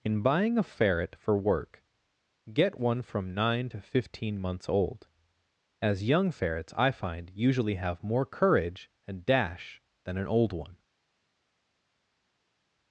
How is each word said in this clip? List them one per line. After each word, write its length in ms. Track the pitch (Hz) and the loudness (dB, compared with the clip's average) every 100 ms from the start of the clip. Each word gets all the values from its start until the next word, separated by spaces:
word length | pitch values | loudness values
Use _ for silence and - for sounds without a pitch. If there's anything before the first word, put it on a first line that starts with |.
In 180 | 107 107 | -2 0
buying 360 | 113 156 220 233 | 2 2 2 0
a 60 | |
ferret 520 | - - 104 85 90 | -2 2 2 4 -2
for 220 | - - 101 | -4 0 2
work, 460 | 101 82 - - _ _ _ _ _ _ - | 4 0 -2 -18 _ _ _ _ _ _ -6
get 280 | 110 190 - | 0 0 0
one 220 | 120 120 | -2 -2
from 320 | - 107 92 | -4 -6 -4
nine 360 | 92 113 120 127 | -2 0 0 -4
to 140 | 104 | -10
fifteen 580 | - 131 - - 110 101 | -2 -2 -2 -8 -6 -4
months 300 | 92 90 - | -4 -4 0
old, 400 | 98 85 - - _ _ _ _ _ _ _ | 0 0 -4 -18 _ _ _ _ _ _ _
as 260 | 107 98 107 | 0 0 2
young 240 | 156 196 | 2 2
ferrets 420 | - 87 82 - - | 0 -2 -2 -6 0
I 140 | 131 | 0
find 400 | - 92 82 87 | 0 -6 -6 -10
usually 400 | 95 123 127 107 | 0 2 2 0
have 280 | 95 92 87 | -2 -4 -4
more 220 | 104 120 | -2 -2
courage 640 | 139 - 190 127 85 92 - _ | -2 0 4 4 2 -8 -20 _
and 200 | - 95 | -12 -6
dash 560 | 87 131 95 85 - - _ _ | 2 2 2 -6 -16 -20 _ _
than 120 | - 92 | -6 -4
an 100 | 92 | 0
old 260 | 113 110 | 2 2
one. 240 | 85 82 92 _ _ _ _ _ _ _ _ _ _ _ _ _ _ _ _ _ _ _ _ _ | -2 -10 -18 _ _ _ _ _ _ _ _ _ _ _ _ _ _ _ _ _ _ _ _ _